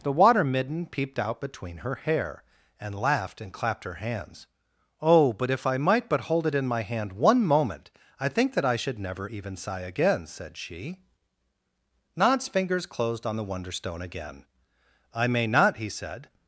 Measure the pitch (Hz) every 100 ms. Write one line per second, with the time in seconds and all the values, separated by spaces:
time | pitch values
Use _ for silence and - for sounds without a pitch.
0 | 143 143 202 226 143 131 131 160 175 -
1 | 135 - 107 120 135 - 90 85 123 143
2 | - 156 85 - _ _ _ _ 107 101
3 | 123 143 95 - 101 - 117 107 92 87
4 | 110 113 - - - _ _ _ _ _
5 | 156 170 139 104 123 131 135 131 156 226
6 | - 143 - 165 156 139 131 117 98 117
7 | 104 95 160 254 196 147 127 73 - _
8 | _ _ 143 - 262 190 139 117 - 113
9 | 92 95 98 104 98 95 - 92 92 92
10 | 175 139 80 - 82 78 - 85 123 190
11 | _ _ _ _ _ _ _ _ _ _
12 | _ - 208 262 - 190 185 180 - -
13 | 117 117 117 110 101 92 90 - 92 85
14 | 90 87 76 67 _ _ _ _ _ _
15 | _ 117 120 123 113 123 196 151 107 -
16 | 82 98 143 _